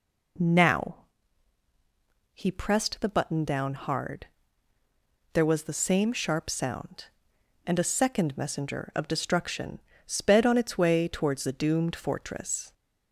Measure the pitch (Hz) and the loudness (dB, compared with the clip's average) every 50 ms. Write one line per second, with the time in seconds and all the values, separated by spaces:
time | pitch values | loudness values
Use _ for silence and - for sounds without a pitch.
0 | _ _ _ _ _ _ _ - 175 165 170 175 175 156 - 69 - - - - | _ _ _ _ _ _ _ 0 2 4 6 6 6 6 4 2 -4 -8 -12 -16
1 | _ _ _ _ _ _ _ _ _ _ _ _ _ _ _ _ _ _ _ _ | _ _ _ _ _ _ _ _ _ _ _ _ _ _ _ _ _ _ _ _
2 | _ _ _ _ _ _ _ - - 190 - - - - 202 220 - - - - | _ _ _ _ _ _ _ -2 -2 -2 -2 -2 -2 0 0 0 0 -2 -4 -4
3 | - 208 - 180 - - 160 160 156 147 143 135 135 139 139 - - - 139 123 | -4 0 0 0 0 2 -2 -2 0 0 -2 -2 -2 -4 -4 -6 -4 -4 -4 -4
4 | 127 - 139 - - - _ _ _ _ _ _ _ _ _ _ _ _ _ _ | -4 -8 -10 -12 -14 -20 _ _ _ _ _ _ _ _ _ _ _ _ _ _
5 | _ _ _ _ _ _ _ 165 160 156 160 156 - - 156 - - - 185 190 | _ _ _ _ _ _ _ 2 2 2 2 0 -2 -8 -6 -6 0 2 2 2
6 | 208 226 247 - - - 156 165 - - - - 139 127 - - - - 180 - | 2 0 -2 -2 -2 -2 -2 -2 -4 -6 -6 -4 -4 -4 -4 -6 -10 -12 -14 -18
7 | - - _ _ _ _ _ _ _ _ _ _ _ - 180 180 170 - - - | -20 -20 _ _ _ _ _ _ _ _ _ _ _ 0 0 0 2 0 2 2
8 | 262 262 - - 175 147 135 135 135 147 - - 143 139 - - - - _ - | 2 2 2 0 0 0 0 -4 -6 -4 -4 -6 -6 -6 -6 -8 -8 -4 _ -6
9 | 147 - 165 160 - - 185 175 175 - - - - - - - _ _ _ - | -2 -2 -4 -4 0 0 0 0 0 -4 -8 -8 -8 -8 -10 -14 _ _ _ -20
10 | _ - - - - - 202 226 226 240 240 240 233 - - - 175 170 170 165 | _ -8 -8 -2 4 6 6 6 6 6 2 2 0 -2 0 2 4 4 4 4
11 | 170 170 - - 160 147 139 - - 135 131 _ 151 151 160 165 165 165 - - | 2 -2 -2 -2 0 0 0 0 -4 -6 -4 _ 0 2 2 2 2 0 -4 -4
12 | - 143 - - _ - - - - - - - - - _ _ _ _ _ _ | -4 -4 -4 -4 _ -10 -10 -10 -6 -8 -8 -8 -10 -14 _ _ _ _ _ _
13 | _ _ | _ _